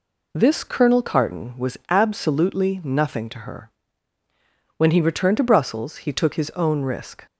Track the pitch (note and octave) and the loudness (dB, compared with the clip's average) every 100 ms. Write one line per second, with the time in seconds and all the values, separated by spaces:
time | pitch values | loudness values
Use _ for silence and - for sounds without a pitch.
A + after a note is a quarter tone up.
0 | _ _ _ D#3 B3 - - - A#3+ B3 | _ _ _ 2 2 2 -6 2 4 4
1 | A#3+ C#3 G#2+ F2 A2+ B2 B2+ - - F#3 | 2 0 0 -4 -10 -6 -6 -6 0 2
2 | A3 G3+ - C#3+ F#3 G3 F#3+ F#3+ D#3 C3+ | 2 0 -2 2 0 0 -2 -2 -2 -2
3 | D3+ - A2 A#2+ G#2+ F#2+ G#2+ _ _ _ | 0 -4 -8 -10 -12 -14 -16 _ _ _
4 | _ _ _ _ _ _ _ _ D#3+ E3+ | _ _ _ _ _ _ _ _ 4 4
5 | D#3+ - F#3 G#3+ B3 G3 C3 A2 C3 - | 2 0 0 2 4 2 2 -8 -8 -8
6 | - C3+ D#3 - D3 - D#3+ D3+ C3+ A2 | -8 -2 -2 0 -4 -2 0 0 -2 -6
7 | - - - | -10 -18 -20